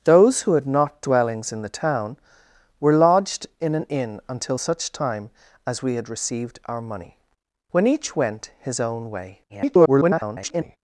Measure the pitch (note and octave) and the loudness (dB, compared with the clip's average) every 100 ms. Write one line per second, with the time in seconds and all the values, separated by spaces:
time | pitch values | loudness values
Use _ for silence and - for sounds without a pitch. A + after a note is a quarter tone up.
0 | - E3+ A3+ C4 - D#3 C3+ C#3 D3 _ | 6 8 8 4 0 0 2 0 0 _
1 | C#3 B2+ A#2+ A2+ G#2+ A2 G#2+ - D#3+ C3 | 0 2 2 -2 -8 -10 -10 -6 -4 -2
2 | G#2+ C3+ _ _ _ _ _ _ D3 D3+ | -6 -10 _ _ _ _ _ _ 2 6
3 | E3 F#3 G3 - - _ E3 D#3 - C#3+ | 6 4 0 -10 -14 _ -4 -4 -4 -6
4 | A#2 G#2 - B2+ - C3 - E3 - - | -6 -10 -12 -10 -6 -4 -2 -4 -6 -6
5 | C#3 G#2+ G#2 _ _ _ - A#2+ C3 A#2+ | -4 -4 -10 _ _ _ -8 -4 -4 -4
6 | A2 A2+ - A#2+ A#2+ - - A#2 A#2 G2+ | -6 -8 -6 -6 -8 -10 -10 -10 -8 -12
7 | E2+ _ _ _ _ _ _ F3 A3 D4 | -12 _ _ _ _ _ _ 2 2 0
8 | - - A#2+ G#2+ - _ C3+ A#2+ A#2 A#2 | -4 -2 -2 -4 -16 _ -8 -4 -4 -4
9 | A2+ G2+ F#2 F#2+ _ - C#4 F#3 D#3+ C#3 | -8 -10 -12 -18 _ -8 2 6 6 6
10 | E3 - G#2+ A2 G2 E3+ - _ | 4 0 -4 -8 -6 -6 -6 _